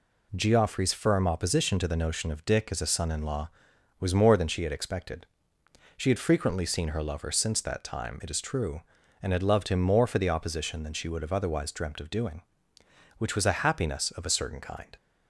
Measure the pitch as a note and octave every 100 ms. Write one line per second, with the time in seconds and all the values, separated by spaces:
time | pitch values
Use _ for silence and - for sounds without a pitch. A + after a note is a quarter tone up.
0 | _ _ _ F#2 G#2+ A2+ A2 - F#2 -
1 | A2 G2 F#2 E2 F2 - - F#2 F2 D#2+
2 | D#2+ D#2+ E2 D#2 - G#2+ - F#2 D#2 -
3 | E2 D#2 D2+ D2 D#2 _ _ _ _ _
4 | F2+ F#2+ A2 G#2 D#2+ - D#2+ C#2+ - F#2
5 | - F2 - _ _ _ _ _ _ -
6 | C3 A#2+ - E3 A2+ F2+ E2 - D#2+ D#2
7 | D2+ D2 - - A2+ G#2+ - - - -
8 | A#1+ - - - - C3+ F#2+ D2+ _ _
9 | _ _ G2 F2+ F#2+ G#2 - F#2 F2+ G#2
10 | A#2+ G2 F#2 D#2+ E2 D#2+ - D#2 D#2 D#2
11 | E2+ E2 D2+ F#2+ F#2+ D2+ D2 - D#2+ D2
12 | D2+ G#2 A2+ D#2+ _ _ _ _ _ _
13 | - - A2 G#2+ G2 - D3+ D#3+ D#2+ C2+
14 | - - E2 - C#2 - - - - -
15 | _ _